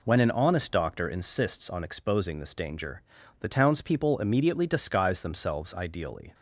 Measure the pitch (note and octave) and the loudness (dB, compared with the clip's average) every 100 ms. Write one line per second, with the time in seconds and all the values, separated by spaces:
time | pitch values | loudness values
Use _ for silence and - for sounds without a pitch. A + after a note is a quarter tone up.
0 | - B2 A#2 A#2 D3 E3+ - F#2+ D#2+ - | 4 4 4 4 2 2 2 2 0 -2
1 | E2+ F2+ F2+ - A#2+ - - F2+ E2+ - | -4 -2 0 0 0 -2 -4 -6 -4 -4
2 | - G#2 F2+ D2+ D2 - D#2+ D#2+ D2+ - | 0 0 0 -4 -8 -8 -8 -6 -10 -12
3 | _ - - _ G#2+ - C#3 D3+ - D#3 | _ -20 -20 _ -4 4 4 4 0 0
4 | D3+ C#3+ G#2 B2 D#3+ E3 F3 - - G#2 | 0 0 2 2 2 0 0 0 2 2
5 | F#2 F#2 E2 D#2 F2+ D2+ E2 F2 F2+ E2+ | 2 0 -4 -4 -2 -4 -6 -6 -8 -8
6 | D2 G1+ E2+ _ | -10 -10 -18 _